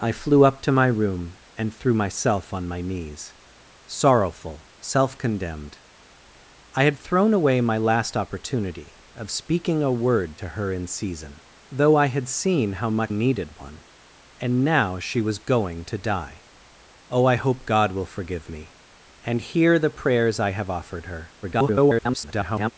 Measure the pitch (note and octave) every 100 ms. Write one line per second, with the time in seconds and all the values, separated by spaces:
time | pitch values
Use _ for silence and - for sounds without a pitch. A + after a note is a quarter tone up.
0 | A2+ - - C#3+ C3+ C3+ - C3+ B2+ A2
1 | G#2 F#2 F2 F2+ - - A2 - C3 A2+
2 | G2 - C3 G2+ - F#2+ F2+ F2 F2+ F#2
3 | D#2 D2 - - - - - - - -
4 | C#3+ B2 F#2 - E2 D2+ - - - C#3
5 | C3+ - A#2+ G#2 F2 D#2 D2 - - -
6 | - - - - - - - - C#3+ C#3+
7 | - F3+ G#3+ G#3 D3 B2+ A#2+ A2 A2 A#2
8 | A2 A2+ G2 G2 - A#2+ F#2+ D#2+ D2 -
9 | - - G#2+ - - E3+ F3+ D#3 C#3 B2
10 | B2 A#2 E2+ D#2 F#2 A2 G2+ F#2 F2+ -
11 | G2+ D#2+ D#2 C#2+ - - - C3+ D3 D3+
12 | C#3 C3+ B2+ - F#3+ E3+ G#2 F#2+ A2+ A2
13 | A2 G#2 B2 A2 D#2 D2 C#2 D#2 - -
14 | - - - - B2 B2 C#3 D#3 G2+ F#2
15 | - B2 G#2+ G#2 - B2 F#2 E2+ E2 G#2
16 | A2 F#2+ D#2 - - - - - - -
17 | - B2+ B2+ B2 C3+ B2+ - A2 G#2 F#2
18 | F2+ - E2+ F2 D#2+ D#2+ D#2 - - -
19 | - - - A#2+ - E3+ E3 E3 D3+ -
20 | C#3+ A#2+ A#2 G#2+ G2+ F#2+ F#2+ F2 - F2
21 | F#2 E2 E2 - F#2+ G2+ C3+ G#2+ C#3+ A#2
22 | - B2+ - G#2+ F#2 G#2+ G#2+